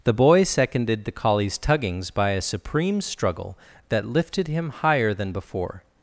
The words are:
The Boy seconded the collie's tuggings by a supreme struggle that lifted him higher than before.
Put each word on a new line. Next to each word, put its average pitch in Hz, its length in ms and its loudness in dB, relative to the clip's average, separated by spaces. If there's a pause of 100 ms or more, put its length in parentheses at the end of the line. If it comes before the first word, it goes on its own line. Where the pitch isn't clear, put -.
The 120 100 2
Boy 143 320 6
seconded 117 600 0
the 107 80 -6
collie's 104 460 0
tuggings 98 520 -2
by 101 220 0
a 98 100 0
supreme 180 600 -2
struggle 95 560 -4 (320)
that 104 160 -2
lifted 160 420 -2
him 160 220 -4
higher 127 440 0
than 95 200 -4
before. 95 500 -8 (200)